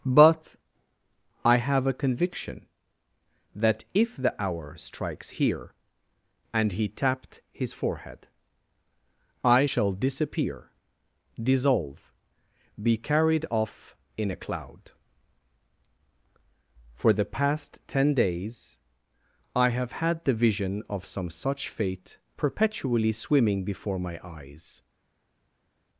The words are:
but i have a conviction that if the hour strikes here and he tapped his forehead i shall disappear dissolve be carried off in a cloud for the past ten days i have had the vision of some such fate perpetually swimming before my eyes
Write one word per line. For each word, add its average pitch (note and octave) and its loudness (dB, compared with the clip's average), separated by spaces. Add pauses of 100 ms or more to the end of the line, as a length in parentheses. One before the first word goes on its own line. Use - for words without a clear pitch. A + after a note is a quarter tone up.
but D3+ 6 (880)
i A#2+ 6
have C3 0
a C3+ 0
conviction C#3 -4 (880)
that A2 0
if A3+ 2
the B2+ 0
hour E2 -4
strikes - -8
here F#2 -2 (760)
and A2 0
he G#2 -2
tapped - -4 (100)
his - -6
forehead D#2+ -6 (1160)
i B2+ 4
shall A2 2
disappear A2+ -4 (680)
dissolve A#2 0 (680)
be A2+ 4
carried D#3+ 0
off - -4 (200)
in G#2 0
a F2+ -6
cloud E2+ -8 (2000)
for A2+ 2
the G2+ 0
past C#3+ -2
ten C#3+ 2
days G2+ -2 (760)
i B2 4
have B2 -2 (100)
had E3 -2
the B2+ 2
vision G#2 0
of G2+ -6
some F2+ -4
such - -6
fate - -6 (160)
perpetually B2 0
swimming G#2+ 2
before F#2+ -4
my F2 -6
eyes D2+ -14 (1160)